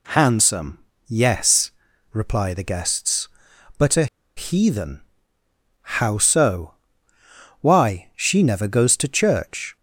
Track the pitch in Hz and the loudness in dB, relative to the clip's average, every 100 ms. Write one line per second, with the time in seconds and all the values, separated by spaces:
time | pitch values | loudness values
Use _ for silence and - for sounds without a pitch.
0 | - 151 139 113 - 92 73 - _ _ | -2 2 2 2 0 0 -10 -14 _ _
1 | _ 110 123 98 - - - _ _ _ | _ 0 0 0 0 0 -2 _ _ _
2 | _ 110 - 110 95 92 95 90 90 - | _ -8 -4 -2 -2 -6 -6 -6 -4 -6
3 | - - - _ _ _ - - 143 - | -4 -6 -8 _ _ _ -20 -2 0 2
4 | 139 _ _ - - 180 220 107 76 69 | -2 _ _ -14 -4 0 2 0 -8 -12
5 | _ _ _ _ _ _ _ _ - - | _ _ _ _ _ _ _ _ -10 -4
6 | 113 104 - 165 135 90 82 _ _ _ | -2 2 2 4 2 0 -10 _ _ _
7 | _ _ _ - - _ 143 180 117 92 | _ _ _ -20 -20 _ 4 4 4 -2
8 | - - - 190 156 98 104 117 123 - | -12 -8 -2 2 2 0 0 2 2 0
9 | 139 - 214 107 - - - - | -2 0 2 0 -4 -12 -14 -14